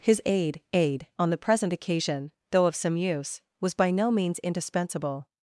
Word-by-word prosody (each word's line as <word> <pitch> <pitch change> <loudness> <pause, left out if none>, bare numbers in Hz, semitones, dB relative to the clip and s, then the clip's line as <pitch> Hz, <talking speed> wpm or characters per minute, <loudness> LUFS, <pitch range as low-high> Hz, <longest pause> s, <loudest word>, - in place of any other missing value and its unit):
His 220 -2 +6
aid 165 -5 0
aid, 160 -4 +2
on 175 -1 +3
the 170 - +1
present 220 +1 +2
occasion, 165 -5 -2 0.2
though 185 -1 +5
of 170 -2 +2
some 170 -2 0
use, 170 -5 -3 0.2
was 185 -3 -1
by 185 -2 +4
no 205 +5 +2
means 185 -7 +1
indispensable. 175 -5 -3
175 Hz, 175 wpm, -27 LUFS, 160-185 Hz, 0.2 s, His